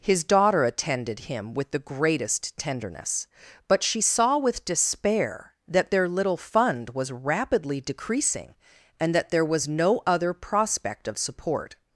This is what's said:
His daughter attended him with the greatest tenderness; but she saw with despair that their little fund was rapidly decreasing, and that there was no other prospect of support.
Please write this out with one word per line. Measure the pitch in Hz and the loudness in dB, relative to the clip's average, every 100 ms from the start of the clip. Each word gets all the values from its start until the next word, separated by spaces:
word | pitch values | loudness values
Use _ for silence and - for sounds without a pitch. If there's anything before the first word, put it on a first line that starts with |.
His | - 190 | 2 0
daughter | 160 196 208 190 | 4 6 6 4
attended | 120 - - 127 120 107 | 2 0 -4 -4 -4 -8
him | - 123 107 | -8 -8 -4
with | 120 139 | -6 -4
the | 147 | -6
greatest | - 135 156 156 110 - - - | -6 0 2 2 -2 -4 -6 -8
tenderness; | 151 127 104 82 - - - _ - - _ | -6 -6 -6 -10 -6 -6 -8 _ -20 -20 _
but | 196 | 0
she | - 226 | 0 0
saw | - - 233 294 | 0 2 2 2
with | 262 - | 0 -2
despair | - 170 - - 202 214 123 - - _ - | -4 -2 -2 0 0 0 -2 -6 -16 _ 0
that | 180 - | 0 2
their | 190 180 | 2 2
little | 180 196 170 | 0 0 -2
fund | - 220 247 127 117 | 0 2 2 0 -6
was | 131 131 | -6 -6
rapidly | 123 135 165 262 226 143 139 | -4 -2 -2 0 0 0 -4
decreasing, | 131 139 - 247 - - - _ _ - _ _ | -4 -8 -2 0 0 -4 -10 _ _ -20 _ _
and | 165 | 2
that | 170 - | 2 2
there | 165 | 0
was | 160 160 147 | 2 0 0
no | 156 170 240 - | 0 2 2 2
other | 175 175 | 2 0
prospect | 175 - 208 214 - - 104 - | -4 -2 0 0 -2 -6 -6 -8
of | 104 | -6
support. | - - - 139 - - _ | -8 -6 -4 -4 -6 -18 _